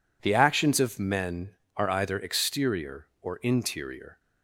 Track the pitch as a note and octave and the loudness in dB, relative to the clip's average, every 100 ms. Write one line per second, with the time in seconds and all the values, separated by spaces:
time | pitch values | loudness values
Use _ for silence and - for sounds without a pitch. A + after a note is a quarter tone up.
0 | _ _ - G#2+ D3 - D#3 C3+ B2+ - | _ _ 2 6 6 6 2 4 0 0
1 | G2 G2 F2+ F2 F#2+ _ _ - G2+ F#2+ | -2 0 -2 -6 -8 _ _ -2 0 0
2 | G2 F#2+ F2+ - - C#3+ C3+ F#2+ C#2+ C#2 | 0 -4 -4 -2 -2 0 0 0 -4 -12
3 | - _ F#2 F2+ A#2+ B2 - D#2 C2+ C2 | -18 _ -10 -4 0 0 0 -6 -10 -12
4 | C2 - _ _ | -16 -20 _ _